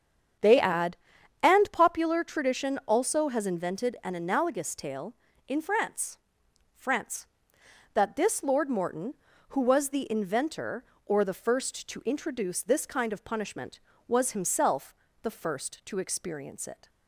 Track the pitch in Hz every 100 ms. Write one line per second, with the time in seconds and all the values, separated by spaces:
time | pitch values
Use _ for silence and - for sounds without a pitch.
0 | _ _ _ _ 202 254 185 170 175 -
1 | _ _ _ _ 294 392 392 - 339 330
2 | 320 330 330 320 262 254 269 277 - 220
3 | 262 311 302 233 196 175 175 190 240 -
4 | 185 175 170 233 339 214 156 - 151 135
5 | 175 - _ _ - 285 311 427 - -
6 | - - _ _ _ _ _ _ - 240
7 | - - - _ _ _ - - _ 220
8 | 202 254 392 - 285 269 302 226 175 156
9 | 208 - _ _ _ 277 247 269 277 277
10 | - 220 190 220 302 - 110 220 _ _
11 | - 208 190 175 - 254 - - - -
12 | - 285 339 247 185 175 - 294 - -
13 | 233 202 - 220 202 - - - _ _
14 | - 240 254 214 175 - 269 139 - _
15 | _ _ - - 170 143 - - - 196
16 | 185 - 185 151 139 - - - - _